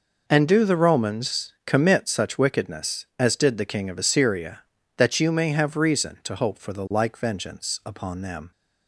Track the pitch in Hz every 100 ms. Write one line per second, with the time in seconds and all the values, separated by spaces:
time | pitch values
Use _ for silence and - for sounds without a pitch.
0 | _ _ _ 147 147 208 208 170 170 151
1 | 107 107 131 - - _ - 139 170 185
2 | - - 107 - 135 - 90 78 - -
3 | - - 123 - 143 107 104 104 98 90
4 | - - 127 95 82 101 _ _ _ -
5 | 123 - 160 160 165 147 147 151 160 143
6 | - - - 98 113 - - 98 95 104
7 | 113 - 117 98 82 - - - - 98
8 | 95 90 95 85 85 _ _ _